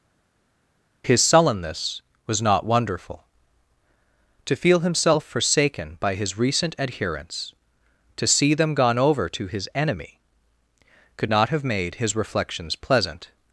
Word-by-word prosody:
His 120 Hz, -, +5 dB
sullenness 100 Hz, -, +3 dB, 0.2 s
was 110 Hz, 0 st, -1 dB
not 105 Hz, -2 st, +2 dB
wonderful. 115 Hz, -5 st, -2 dB, 1.2 s
To -, -, 0 dB
feel 175 Hz, 0 st, +4 dB
himself 165 Hz, -3 st, +2 dB
forsaken 135 Hz, -, 0 dB
by 100 Hz, -2 st, -2 dB
his 95 Hz, -1 st, -4 dB
recent 140 Hz, +8 st, 0 dB
adherents, 135 Hz, -3 st, -6 dB, 0.6 s
to -, -, -4 dB
see 145 Hz, +2 st, +5 dB
them 160 Hz, -1 st, +1 dB
gone 120 Hz, -4 st, +2 dB
over 145 Hz, +4 st, +2 dB
to 105 Hz, -, -7 dB
his 95 Hz, 0 st, -7 dB
enemy, -, -, -4 dB, 1.0 s
could -, -, -4 dB
not 110 Hz, 0 st, +3 dB
have 160 Hz, -2 st, -2 dB
made 95 Hz, -10 st, -3 dB
his 110 Hz, -3 st, -2 dB
reflections 90 Hz, -6 st, -4 dB
pleasant. -, -, -1 dB
120 Hz, 125 wpm, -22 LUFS, 100-150 Hz, 1.2 s, His